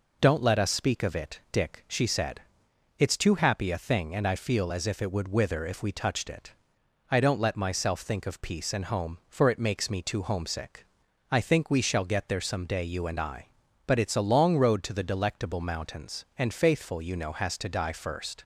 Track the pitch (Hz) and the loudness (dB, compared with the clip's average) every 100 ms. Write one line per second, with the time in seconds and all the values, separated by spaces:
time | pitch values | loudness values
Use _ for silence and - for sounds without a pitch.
0 | _ _ 139 156 123 107 98 - 139 120 | _ _ 4 6 4 4 2 2 0 0
1 | 98 82 76 - _ - 80 - _ - | -2 -4 -8 -14 _ -2 -2 -6 _ -2
2 | 120 - 73 60 - _ _ _ _ _ | 0 0 -2 -8 -20 _ _ _ _ _
3 | 139 - 208 202 151 110 98 85 - 117 | 0 4 4 4 2 2 -2 -4 0 -2
4 | 80 95 98 92 - 120 87 87 101 95 | 0 -2 0 0 0 0 0 -2 -2 -2
5 | 101 98 95 104 101 78 82 92 104 - | -2 -2 0 0 0 -2 -4 -4 -6 -2
6 | 104 - - - - _ _ _ _ _ | -4 -2 -8 -12 -16 _ _ _ _ _
7 | _ 127 139 127 110 101 95 92 - 90 | _ 4 4 4 0 0 -4 0 0 -2
8 | - 104 95 - - 80 - 104 92 104 | -2 -4 -4 -8 -8 -6 -4 -4 -2 -4
9 | 82 85 _ - 139 113 110 98 - 98 | -4 -8 _ 2 2 4 -2 -2 -4 -4
10 | - 107 92 98 80 - - - _ _ | -2 -4 -2 -4 -4 -8 -8 -18 _ _
11 | _ _ _ 131 - 165 151 139 - 113 | _ _ _ 0 4 2 4 2 2 0
12 | 92 101 - 95 - 95 87 95 87 90 | 0 -2 0 -4 -2 -6 -2 -2 -2 -2
13 | 85 82 78 62 - _ _ _ - 120 | -2 -2 -4 -8 -16 _ _ _ 0 2
14 | 107 120 101 127 170 160 123 104 - 95 | 2 0 4 6 6 6 4 4 0 -4
15 | 85 95 104 - 92 90 87 82 78 - | -2 0 0 -2 -6 -4 -4 -4 -6 -12
16 | - - - - 123 - 165 156 - 87 | -12 -14 -14 -4 -4 2 2 2 -4 -6
17 | 82 90 78 - 92 - 101 92 82 - | -4 -4 -4 -4 -4 -4 -4 -2 -4 -4
18 | 80 78 - - | -8 -8 -10 -14